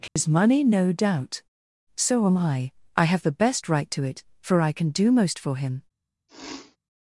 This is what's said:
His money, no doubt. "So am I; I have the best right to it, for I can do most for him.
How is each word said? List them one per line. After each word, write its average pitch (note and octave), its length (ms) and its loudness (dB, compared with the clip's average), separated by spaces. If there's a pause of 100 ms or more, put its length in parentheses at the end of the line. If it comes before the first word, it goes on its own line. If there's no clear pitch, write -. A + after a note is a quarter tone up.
His - 240 -4
money, A3 360 4
no G3 280 2
doubt. F3 520 -4 (520)
"So A#3+ 300 0
am F#3 100 4
I; C#3 360 -2 (260)
I E3 80 4
have F3 160 2
the D#3+ 100 0
best A3 380 -2
right D3 220 0
to C#3+ 120 -4
it, C3 200 -8 (180)
for F3+ 180 0
I D#3 120 2
can D#3+ 180 -2
do G3 220 2
most A#3 260 2
for C3+ 200 -6
him. C3+ 260 -6 (1200)